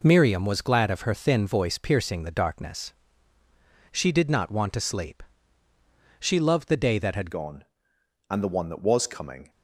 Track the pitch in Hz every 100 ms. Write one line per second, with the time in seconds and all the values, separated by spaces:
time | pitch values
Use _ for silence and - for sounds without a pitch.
0 | 160 175 135 92 101 101 - 120 107 95
1 | - 104 - 123 101 107 87 - - 139
2 | - 87 82 82 85 - 78 - - _
3 | _ _ _ _ _ _ _ _ _ -
4 | 180 160 151 139 90 107 104 113 - 101
5 | 82 - - _ _ _ _ _ _ _
6 | _ _ - 180 156 165 - 151 127 110
7 | 104 98 87 87 76 73 _ _ _ _
8 | _ _ _ 101 98 90 82 82 98 120
9 | - - 73 65 76 _